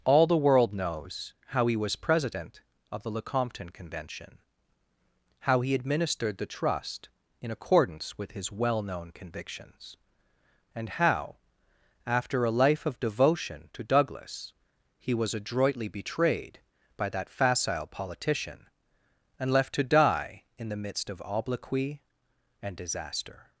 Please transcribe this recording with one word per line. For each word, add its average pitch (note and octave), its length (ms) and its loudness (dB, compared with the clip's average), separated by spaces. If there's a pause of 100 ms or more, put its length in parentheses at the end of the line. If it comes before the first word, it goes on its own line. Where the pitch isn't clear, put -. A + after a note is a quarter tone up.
All D3 220 8
the E3 120 4
world C3 360 6
knows E2+ 640 -6 (120)
how B2 200 2
he A#2 80 2
was G#2+ 200 0
president C#3+ 680 -2 (280)
of G#2+ 120 -8
the A2+ 80 -6
Lecompton A2+ 580 -4
Convention; - 680 -12 (1000)
how C3 200 4
he C3+ 140 2
administered C3 640 0
the G#2 80 -4
trust - 640 -4 (300)
in A#2 120 -8
accordance A2+ 680 2
with G2+ 140 -8
his F#2+ 200 -6
well A2+ 300 0
known F2+ 300 -6
convictions; - 880 -14 (760)
and A2+ 160 -8
how, B2 480 0 (720)
after B2 360 2
a A#2 140 2
life D3 300 4
of C#3 120 -4
devotion B2 760 2
to A#2+ 100 -10
Douglas, C3 680 0 (440)
he - 160 -2
was A2+ 220 0
adroitly A#2+ 520 -2
betrayed G#2 760 -2 (360)
by G#2 120 -2
that G2 200 -6
facile A2+ 560 0
politician, F2 840 -6 (720)
and C3 120 -2
left C3 240 2
to C#3+ 80 0
die G#2 640 2 (120)
in A2+ 120 -8
the G#2 120 -4
midst G#2 300 -6
of E2+ 100 -10
obloquy B2+ 800 -4 (580)
and G2 160 -8
disaster. - 720 -8 (120)